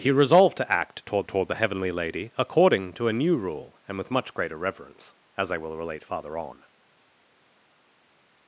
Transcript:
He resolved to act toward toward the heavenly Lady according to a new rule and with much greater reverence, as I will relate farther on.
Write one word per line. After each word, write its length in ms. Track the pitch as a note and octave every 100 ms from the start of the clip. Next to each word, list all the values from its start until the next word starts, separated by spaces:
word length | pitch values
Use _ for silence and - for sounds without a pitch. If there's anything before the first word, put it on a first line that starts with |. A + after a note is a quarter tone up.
He 80 | C3
resolved 480 | C3+ C3+ F3 G3 -
to 140 | B2+
act 340 | F2+ - -
toward 220 | - G2+ F#2
toward 240 | G2 F2+
the 60 |
heavenly 360 | - A2 F#2+ F#2
Lady 400 | F2 E2 D#2+ A2 -
according 560 | B2 D#3 F3+ G#2+ F#2
to 160 | F2+ A#2
a 40 |
new 220 | A2+ E3
rule 460 | D#3 F#2 D2+ C2 _ -
and 80 | G2
with 120 | F#2
much 240 | B2+ -
greater 220 | - E2
reverence, 600 | D#2+ F#2 F#2+ C#2 - - _ _ -
as 140 | F#2+
I 80 | E2+
will 180 | D#2+ D#2+
relate 280 | E2 D#2
farther 340 | - F2 D2 D#2+
on. 240 | D2+ A#1+ _ _ _ _ _ _ _ _ _ _ _ _ _ _ _ _ _ _